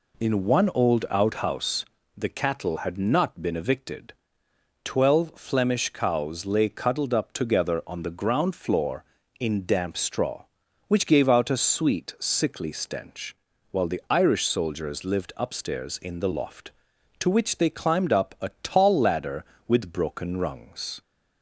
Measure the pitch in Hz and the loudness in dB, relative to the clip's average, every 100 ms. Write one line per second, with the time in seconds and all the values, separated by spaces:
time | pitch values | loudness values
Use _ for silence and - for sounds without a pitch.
0 | _ _ 113 104 95 147 202 123 123 120 | _ _ 0 0 4 4 4 4 4 4
1 | - 98 107 - 90 71 - - - _ | 2 2 2 2 -4 -2 -4 -6 -8 _
2 | _ - 107 - 139 139 92 80 92 90 | _ -8 -8 -2 -4 -2 -4 -2 -4 -2
3 | 101 165 165 - 85 82 87 131 - 76 | 0 2 0 -4 -6 -4 -2 -2 -4 -12
4 | - _ _ _ _ _ _ _ - 131 | -14 _ _ _ _ _ _ _ -4 2
5 | 135 156 165 - - 135 123 123 - - | 4 4 0 -10 -2 0 2 0 -4 -2
6 | 104 80 76 85 98 104 107 - 123 131 | 0 0 -2 -6 -2 2 2 0 -2 0
7 | 139 117 - - 120 101 85 82 - 87 | 0 0 -2 -6 0 2 2 -2 -4 -6
8 | 85 85 104 127 180 - - 90 73 65 | -6 -4 -2 0 -2 -4 -2 0 0 -6
9 | _ _ _ _ 117 104 92 98 87 - | _ _ _ _ -2 -2 0 0 0 -6
10 | - - 78 - - _ _ _ _ 202 | -6 -2 -2 -4 -18 _ _ _ _ 0
11 | - 147 131 123 120 131 - - 156 92 | 4 4 6 4 2 -2 0 0 0 0
12 | - - - - 147 - 82 - - - | -6 -10 -4 -2 -2 -4 -8 -6 -8 -10
13 | - - - - _ _ _ 95 87 90 | -12 -14 -14 -16 _ _ _ -2 -2 -4
14 | _ 160 185 104 - 95 80 78 78 73 | _ 2 4 2 0 -2 -2 -4 -8 -6
15 | 92 98 92 - 120 - - 67 67 - | -2 -2 -4 -8 -8 -6 -6 -6 -6 -10
16 | 92 87 95 78 60 - - _ _ _ | -8 -4 -2 -2 -6 -10 -20 _ _ _
17 | _ _ 180 208 220 - 165 - 165 165 | _ _ 2 2 0 0 -2 0 0 0
18 | 175 101 95 - 95 _ - 185 196 180 | 4 2 2 -6 -10 _ 0 4 6 6
19 | 107 80 71 71 - _ - 120 98 87 | 4 2 -2 -8 -10 _ 2 2 2 -2
20 | 80 - 90 92 87 65 - - - - | -2 -2 -6 -2 -4 -6 -16 -14 -14 -14
21 | _ _ _ _ | _ _ _ _